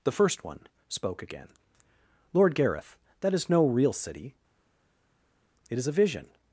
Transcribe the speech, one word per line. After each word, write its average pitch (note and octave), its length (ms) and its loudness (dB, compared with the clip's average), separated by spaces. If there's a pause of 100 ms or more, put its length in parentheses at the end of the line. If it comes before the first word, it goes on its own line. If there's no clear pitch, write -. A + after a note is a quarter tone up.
The C3+ 80 0
first - 320 2
one D2+ 220 -12 (240)
spoke - 320 -6
again: C#2 280 -14 (840)
"Lord F3 240 4
Gareth, G2+ 400 0 (240)
that G3 140 0
is F3 160 -4
no E3+ 160 6
real B2+ 260 2
city. E2 420 -12 (1300)
It A#2+ 120 -4
is B2+ 80 -4
a D3+ 40 -2
vision." D3 380 0 (240)